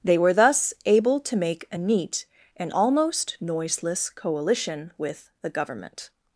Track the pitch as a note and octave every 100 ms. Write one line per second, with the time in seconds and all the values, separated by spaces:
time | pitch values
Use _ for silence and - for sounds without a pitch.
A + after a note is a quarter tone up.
0 | F3+ E3+ F3 F#3 A#3+ D4 - - - G#3+
1 | A3+ C#4 - G#3+ E3+ E3 - F3 F#3 G#3+
2 | D#3 - - _ _ - F3 - A3+ C#4+
3 | D#4+ - - - E3+ D#3+ D#3+ - E3 F3+
4 | - - F3+ D3+ D3+ A#3 - D3+ D#3+ -
5 | D3+ D3 - _ E3+ D3+ D3 A#2+ F2+ -
6 | - _ _